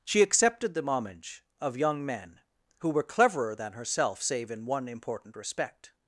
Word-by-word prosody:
She 210 - +5
accepted 230 +1 +5
the 160 -2 -3
homage 110 -11 -4
of 125 - -4
young 150 -1 +1
men, 100 -11 -7 0.4
who 165 - -1
were 150 -1 +2
cleverer 225 - +3
than 110 -1 -8
herself 120 -1 -1
save 115 -2 -1
in 115 -1 -9
one 135 0 -2
important 120 -1 -9
respect. - - -6
130 Hz, 170 wpm, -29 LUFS, 115-160 Hz, 0.4 s, She